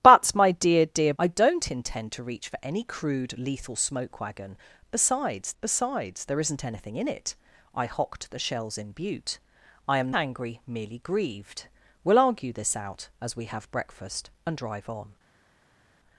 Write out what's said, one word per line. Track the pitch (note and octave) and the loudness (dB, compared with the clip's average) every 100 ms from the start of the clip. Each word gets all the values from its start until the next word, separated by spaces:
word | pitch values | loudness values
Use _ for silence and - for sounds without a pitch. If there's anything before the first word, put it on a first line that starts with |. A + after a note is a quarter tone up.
"But, | B3+ B3+ - | 12 10 8
my | G#3 G3 | 4 4
dear, | F3 F3 E3+ D#3+ | 6 4 6 4
dear | E3+ D3+ D3 | 4 2 4
I | F3 | 0
don't | F3 A#3+ F4 - | 6 4 4 -2
intend | B2+ A#2+ A#2+ A2 | -6 -6 -8 -8
to | - | -8
reach | B2 A#2+ - | -8 -8 -10
for | - | -10
any | C3+ F#3 | -6 -6
crude | A#3+ - D3+ C3+ B2+ A#2 | -6 -6 -2 -2 -4 -4
lethal | B2+ C#3 - A2+ | -4 -4 -6 -4
smoke | - C3+ B2+ - | -4 -4 -8 -8
wagon. | G#2 G#2 G2 F#2+ - - _ | -10 -8 -14 -14 -20 -20 _
Besides | A#3 - C4 A#3+ G2+ - - | -2 0 0 -2 -4 -10 -8
besides, | - - B3+ C4 G#2 - | -4 -2 -2 -2 -6 -10
there | - C#3+ | -4 -2
isn't | D#3 C#3 | -2 -4
anything | C3+ G#2+ G#2 A#2+ | -6 -8 -8 -6
in | C#4 | -4
it. | - - - _ - _ | -4 -10 -12 _ -20 _
I | - A#2+ | -6 -4
hocked | - - - - | -2 -4 -6 -12
the | - | -8
shells | - B2 A2 G#2+ | -4 -4 -6 -8
in | G#2 | -12
Butte. | G2 G3 C#3+ - - _ _ - - - | -8 -6 -6 -8 -10 _ _ -20 -10 0
I | C3+ | 0
am | C3 | 2
angry, | A#3+ C#3+ B2 A#2+ A2+ - | 0 -2 -4 -8 -8 -8
merely | A#2 G#2+ A#2+ | -8 -6 -10
grieved. | - G3+ E3 G2+ G2+ - - _ _ _ | -4 -2 -2 -6 -14 -18 -18 _ _ _
We'll | E3+ A3+ | 4 6
argue | C4 A#3 B2+ | 6 2 -6
this | A2 G#2 A2+ | -4 -4 -4
out | G2+ F#2 - _ | -6 -12 -16 _
as | A#2+ - | -8 -8
we | A2+ | -8
have | A2 - | -8 -6
breakfast | B2 - - F#2+ - - _ - | -6 -6 -12 -10 -10 -12 _ -6
and | D#3 | -4
drive | A#2 G#2 - | -6 -6 -8
on. | A2 G2+ G2 _ _ _ _ _ _ _ _ _ | -10 -12 -20 _ _ _ _ _ _ _ _ _